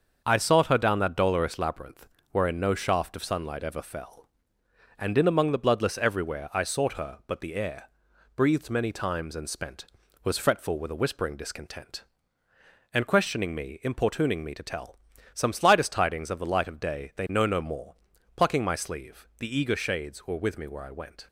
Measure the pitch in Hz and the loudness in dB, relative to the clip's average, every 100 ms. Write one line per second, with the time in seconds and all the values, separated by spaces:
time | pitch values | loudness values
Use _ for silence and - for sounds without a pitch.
0 | _ _ - 113 - 160 156 127 110 104 | _ _ 2 2 6 6 6 4 4 4
1 | 95 85 95 90 80 - 80 - 69 - | 2 4 4 4 0 0 -2 -2 -14 -18
2 | - _ _ 98 90 85 98 95 - 90 | -20 _ _ 0 0 2 0 0 2 2
3 | 80 - - 90 78 73 80 78 - 78 | 0 -8 -4 -4 -4 -6 -6 -6 -8 -12
4 | 62 - _ _ _ _ _ _ _ - | -12 -20 _ _ _ _ _ _ _ -6
5 | 101 107 175 160 156 135 123 113 104 - | 0 4 4 4 2 2 2 4 2 2
6 | 117 98 82 73 73 95 87 - 139 - | 0 0 -2 -4 -4 -4 -2 -2 -2 -2
7 | 73 65 - 87 82 90 98 67 - _ | -8 -10 -8 -8 -6 -4 -4 -8 -18 _
8 | _ _ _ - 139 151 - 117 117 - | _ _ _ 2 2 2 0 -2 -2 -2
9 | 95 85 80 78 76 - 78 - - _ | -2 -2 -4 -8 -8 -8 -10 -12 -20 _
10 | _ _ - - - - - 80 78 78 | _ _ -2 2 2 0 -4 -4 -4 -2
11 | 135 - 82 69 73 - - - - - | -2 -2 -6 -6 -10 -12 -12 -14 -14 -18
12 | _ _ _ _ _ _ - _ _ 120 | _ _ _ _ _ _ -20 _ _ -2
13 | 120 196 - 120 90 78 69 71 131 127 | 4 4 4 -2 -2 -2 -8 -6 -6 0
14 | 220 - 151 87 78 71 - 92 64 - | 0 2 0 0 -4 -8 -8 -8 -10 -18
15 | _ - - - 120 - 170 196 - - | _ -20 -16 -4 -2 4 6 6 4 2
16 | 85 80 80 87 87 92 87 78 85 73 | 2 0 -6 -4 0 0 0 -4 -6 -4
17 | 69 - 95 101 110 92 78 73 - - | -8 -8 -2 2 2 2 -2 -8 -8 -20
18 | _ _ _ - 170 147 101 82 - 78 | _ _ _ 0 2 2 0 -2 -4 -10
19 | 76 - - _ 113 135 131 107 - 90 | -10 -20 -20 _ -4 -2 0 0 0 -2
20 | 73 - - 85 104 - 73 69 67 69 | -4 -10 -6 -2 -2 -4 -10 -10 -10 -10
21 | 80 - - | -12 -14 -20